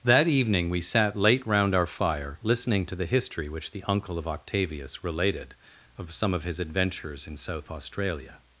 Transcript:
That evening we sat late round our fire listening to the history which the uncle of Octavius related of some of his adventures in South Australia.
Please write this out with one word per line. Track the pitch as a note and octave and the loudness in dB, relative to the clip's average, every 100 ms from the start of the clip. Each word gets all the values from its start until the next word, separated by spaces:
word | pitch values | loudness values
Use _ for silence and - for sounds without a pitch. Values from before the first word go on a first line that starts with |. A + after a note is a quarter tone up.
That | A#2+ B2+ E3 | 6 6 6
evening | C#3 A#2 F#2+ E2+ | 2 4 2 2
we | F2+ | 0
sat | E2 A#2 G#2+ | 2 2 2
late | G2+ G#2 B2+ | 4 4 4
round | A2+ G#2 G2+ | 2 4 4
our | F#2 | 4
fire | F2 - F2+ D2+ C#2+ D2 | 2 0 0 0 -6 -6
listening | G#2+ A#2 - G2+ F2+ | 0 0 2 0 0
to | |
the | F2+ | -4
history | E2 B2+ - - D2 | 0 0 0 -6 -6
which | D#2+ - | -6 -8
the | G2 - | -8 0
uncle | G2+ - E2+ | 0 0 -4
of | D#2 | -4
Octavius | D2+ - G2+ F2+ D2+ C2+ - | -6 -2 -2 -2 -4 -10 -8
related | F2 D#2+ G2 D#2+ C2+ - - - - | -6 0 0 0 -10 -18 -20 -20 -20
of | - E2 | -14 -10
some | - G#2 | -2 0
of | F2+ | 0
his | F2 E2 | -2 -4
adventures | E2 F2 F#2 - D#2 C#2+ - | -4 0 0 -2 -10 -10 -10
in | D2 | -8
South | - D#2+ - | -6 -6 -6
Australia. | D2+ - - G2 D#2 - - _ _ | -10 -8 -4 -4 -4 -10 -20 _ _